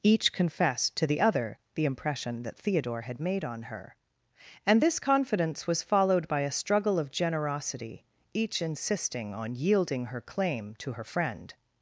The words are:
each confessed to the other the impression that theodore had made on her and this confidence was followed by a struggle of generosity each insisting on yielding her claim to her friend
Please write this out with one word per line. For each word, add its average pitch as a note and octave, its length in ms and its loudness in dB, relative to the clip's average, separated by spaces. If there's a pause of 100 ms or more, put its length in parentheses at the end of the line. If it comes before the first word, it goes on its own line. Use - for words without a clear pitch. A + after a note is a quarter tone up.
each G#3+ 300 6
confessed D#3+ 600 0
to D#3 120 0
the D3 140 0
other C#3 380 0 (160)
the D#3 100 0
impression B2+ 580 -4
that A#2+ 140 -8
theodore B2 440 -2
had A#2+ 180 -10
made F3+ 260 -4
on A#2 180 -8
her A2+ 320 -12 (720)
and A3 160 6
this D#4+ 200 4
confidence G#3+ 680 0
was E3 180 0
followed F#3+ 440 4
by D3 140 0
a C#3 100 0
struggle G3+ 480 2
of C#3 120 -4
generosity D3 960 -4 (280)
each A3 280 -2
insisting C#3+ 720 -4
on A2+ 220 -4
yielding D3+ 500 2
her A#2 160 -8
claim A#2+ 580 -4
to B2+ 140 -6
her A#2 100 -8
friend A#2+ 500 -4 (280)